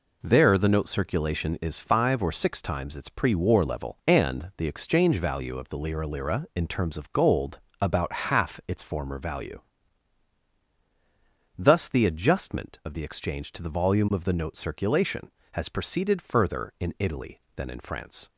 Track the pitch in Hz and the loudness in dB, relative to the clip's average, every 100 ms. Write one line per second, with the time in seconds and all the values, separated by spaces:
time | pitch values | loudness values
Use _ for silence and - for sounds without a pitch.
0 | _ _ - 123 143 98 104 101 - - | _ _ 4 6 8 6 6 4 2 -2
1 | 90 85 78 80 80 80 82 - - 110 | 0 0 0 -2 -2 -2 -4 -6 2 4
2 | 123 131 87 - 185 - - 71 69 76 | 4 2 0 0 -2 -2 -6 -6 -6 -10
3 | - - 135 92 92 110 73 60 57 - | -12 -2 0 2 4 4 4 -2 -6 -4
4 | - 170 73 64 90 - 80 - - 160 | 2 4 2 -4 -8 -4 -4 -4 0 2
5 | 180 104 80 69 64 64 65 73 78 78 | 4 2 0 -4 -6 -8 -8 -6 -4 -4
6 | 78 73 69 107 170 - 82 - 87 78 | -4 -4 -2 -4 -4 -4 -4 -2 -4 -4
7 | 71 139 156 80 71 - _ _ 95 90 | -4 2 4 2 0 -10 _ _ 0 0
8 | 87 - - 131 82 - - 87 - 76 | -2 -4 0 0 0 -8 -8 -8 -6 -6
9 | 69 69 82 71 50 50 _ _ _ _ | -6 -6 -6 -8 -10 -14 _ _ _ _
10 | _ _ _ _ _ _ _ _ _ _ | _ _ _ _ _ _ _ _ _ _
11 | _ _ _ _ _ - 95 170 - 131 | _ _ _ _ _ 2 4 6 4 4
12 | 101 80 104 185 - - - - 80 78 | 2 2 2 2 0 -6 -8 -12 -10 -8
13 | 73 - - 71 71 - 82 82 92 101 | -8 -6 -6 -6 -10 -8 -4 2 4 4
14 | 104 98 87 87 78 - 82 - 101 147 | 2 0 0 0 -2 -4 -6 -2 0 2
15 | 190 - - _ _ - - - - - | 0 -4 -12 _ _ -6 -4 -4 -4 -2
16 | 190 190 - 123 92 65 53 _ 87 - | 0 -2 0 0 2 -2 -8 _ -6 -2
17 | 98 69 64 - _ - 65 62 - 60 | -4 -4 -10 -16 _ -10 -8 -8 -8 -10
18 | - - - | -8 -10 -10